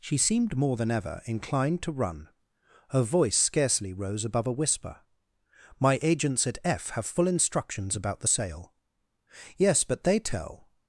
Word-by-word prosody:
She 150 - -3
seemed 220 - +3
more 135 -1 +1
than 115 -1 -2
ever 115 -2 -4
inclined 135 +8 -2
to 170 - -4
run. 90 - -5 0.6
Her 130 -1 +2
voice 165 +9 +2
scarcely 130 - +3
rose 100 +3 -5
above 115 +1 -2
a 125 - -3
whisper. 155 -4 -1 0.8
"My 135 -1 +4
agents 150 -6 +2
at 125 - -4
F 175 - -1
have 115 -4 -4
full 175 - +1
instructions 115 - 0
about 100 -2 -6
the - - -4
sale." 85 -1 0 0.8
"Yes, 190 -4 +5
but 125 - -5
they 185 +4 +4
tell - - -8
130 Hz, 160 wpm, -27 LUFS, 110-160 Hz, 0.8 s, Yes